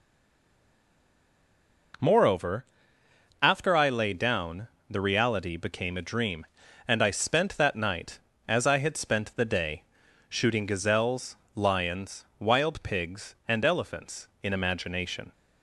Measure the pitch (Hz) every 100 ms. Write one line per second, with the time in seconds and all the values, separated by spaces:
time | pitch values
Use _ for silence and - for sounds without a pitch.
0 | _ _ _ _ _ _ _ _ _ _
1 | _ _ _ _ _ _ _ _ _ -
2 | 139 226 151 92 90 104 - _ _ _
3 | _ _ _ _ 143 185 196 170 143 120
4 | 107 90 117 113 85 85 117 _ _ 104
5 | 98 98 123 104 87 82 87 - 90 90
6 | 85 113 113 82 - _ - - - 113
7 | 107 - - 156 190 - 143 110 107 85
8 | - - _ _ - 113 139 139 151 -
9 | - 107 104 - 113 104 78 78 _ _
10 | _ _ _ - 120 110 101 98 104 110
11 | 117 127 - - _ - 98 95 87 90
12 | 98 - _ _ 104 123 156 156 - 101
13 | 85 95 - - - 113 143 170 117 -
14 | - - - _ 101 95 92 92 87 90
15 | 90 - - _ _ _